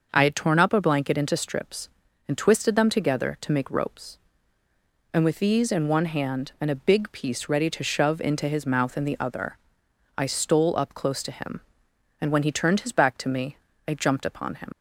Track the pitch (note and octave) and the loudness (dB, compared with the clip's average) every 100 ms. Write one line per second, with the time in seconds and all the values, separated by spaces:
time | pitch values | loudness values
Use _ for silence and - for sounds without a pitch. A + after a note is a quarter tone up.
0 | _ C#3+ C#3+ - - D#3 F#3 A3 E3+ C#3+ | _ 2 2 2 2 4 4 4 2 2
1 | C#3 D#3+ D3 E3 - - - - - _ | 0 -2 0 -2 -4 -6 -8 -14 -14 _
2 | _ _ - C#3+ - A3 - A3 A3 A3 | _ _ -8 0 4 4 4 2 2 2
3 | D#3 B2+ C3 D2+ - D3 - C#2+ - - | 0 0 -2 -6 -2 -2 0 -4 -4 -8
4 | - - _ _ _ _ _ _ _ _ | -20 -20 _ _ _ _ _ _ _ _
5 | _ E3 D#3+ - G3+ A3+ A#3 F#3+ D3+ D#3 | _ 2 2 2 0 2 2 0 2 2
6 | E3+ D#3 C3+ C3 C3+ _ D3+ C3+ - G#3 | 0 -2 -2 -4 -8 _ -4 0 2 2
7 | G#3 - C3+ B2 - D3 D#3+ - C#3 - | 0 -8 -6 -6 -2 0 0 -2 -4 2
8 | D3 D#3+ C#3+ D3 D3 D3+ C#3 B2+ B2 - | 2 2 -2 -2 -2 -2 0 0 0 -2
9 | D3 C#3 B2+ - - - _ _ _ _ | -4 -4 -6 -4 -8 -10 _ _ _ _
10 | _ - C3+ - - D#3 E3 - C#3 - | _ -6 -4 -4 2 4 4 0 -4 -4
11 | C#3 C3+ - - - - _ _ _ _ | -4 -4 -8 -10 -12 -12 _ _ _ _
12 | _ _ D3+ D3 D3 - E3 G3+ B3 - | _ _ 0 0 0 0 0 0 0 2
13 | C3+ - C3+ C3 C3 - _ _ - D3+ | 2 2 -4 -4 -6 -12 _ _ -8 -2
14 | D3 C3+ - - C2 - - - | 0 0 -4 -6 -10 -8 -14 -14